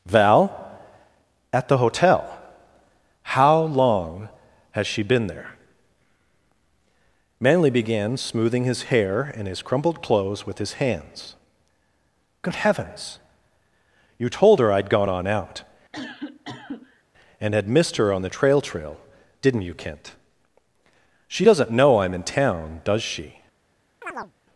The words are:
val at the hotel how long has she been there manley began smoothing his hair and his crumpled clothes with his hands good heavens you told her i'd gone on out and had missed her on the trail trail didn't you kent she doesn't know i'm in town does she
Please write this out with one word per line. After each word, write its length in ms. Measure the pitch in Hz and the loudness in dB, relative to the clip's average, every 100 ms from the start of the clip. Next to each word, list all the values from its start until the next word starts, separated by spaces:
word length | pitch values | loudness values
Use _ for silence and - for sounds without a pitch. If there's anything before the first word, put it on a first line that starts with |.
val 460 | - 110 104 120 196 - - - - _ _ _ _ _ _ | 2 4 6 6 4 -4 -16 -20 -20 _ _ _ _ _ _
at 140 | 123 - | -4 0
the 100 | 131 | 2
hotel 480 | 120 - 175 107 - - - - _ _ _ _ _ _ | 2 2 2 2 -2 -18 -20 -20 _ _ _ _ _ _
how 380 | - 131 139 160 | -6 2 4 4
long 720 | 160 135 131 101 82 87 107 - _ _ _ | 2 2 2 2 -4 -12 -16 -20 _ _ _
has 160 | - 101 | -6 -4
she 160 | - | -4
been 240 | 101 127 101 | 0 0 0
there 280 | 80 - - _ _ _ _ _ _ _ _ _ _ _ _ _ _ _ _ _ _ | -10 -16 -20 _ _ _ _ _ _ _ _ _ _ _ _ _ _ _ _ _ _
manley 300 | 120 175 151 | 2 4 4
began 480 | 123 110 113 104 131 | 2 0 -2 -2 -4
smoothing 480 | - 117 117 123 | -6 -2 0 0
his 180 | 127 120 | -2 -4
hair 480 | - 120 95 101 139 | 0 0 0 -2 -6
and 120 | 113 101 | -10 -10
his 140 | 90 | -10
crumpled 400 | - 131 156 165 | -4 -2 -2 -6
clothes 440 | - 110 98 101 | -2 0 0 -8
with 120 | - 95 | -10 -10
his 160 | 104 | -10
hands 600 | - 135 90 69 - - - _ _ _ _ _ _ _ _ _ _ | -4 -4 -4 -8 -18 -20 -20 _ _ _ _ _ _ _ _ _ _
good 140 | 180 | -8
heavens 640 | - 214 196 90 - - - _ _ _ _ _ _ _ _ _ _ | -2 -2 -2 -6 -14 -16 -18 _ _ _ _ _ _ _ _ _ _
you 120 | 120 | -6
told 320 | - 208 202 | 4 6 6
her 120 | 113 | 6
i'd 180 | 101 98 | 2 2
gone 200 | 110 101 | 2 2
on 180 | 92 90 | 0 0
out 360 | 104 82 - - _ _ - 254 - 285 - - - - 247 - _ _ _ _ _ | -2 -4 -16 -20 _ _ -14 -14 -14 -16 -16 -18 -18 -16 -16 -16 _ _ _ _ _
and 140 | 107 | -2
had 140 | 107 101 | 0 2
missed 280 | 139 170 - | 2 2 0
her 140 | 107 | 0
on 100 | 95 | 0
the 80 | 92 | -4
trail 300 | - 139 139 | 0 2 2
trail 360 | - 90 76 78 - _ _ _ | 0 -10 -12 -16 -20 _ _ _
didn't 200 | 135 120 | 0 0
you 120 | 90 | -6
kent 380 | 82 - 76 - - _ _ _ _ _ _ _ _ _ _ _ | -10 -12 -14 -20 -20 _ _ _ _ _ _ _ _ _ _ _
she 180 | - | 2
doesn't 260 | 202 180 120 | 4 4 2
know 300 | 117 143 110 | 4 6 4
i'm 140 | 92 | 2
in 100 | 90 | -4
town 580 | 87 - 139 85 78 80 | -4 0 0 -2 -8 -8
does 180 | 104 107 | -2 -2
she 400 | - - 78 - _ _ _ _ _ _ 381 277 190 _ _ | -4 -10 -14 -20 _ _ _ _ _ _ -14 -14 -16 _ _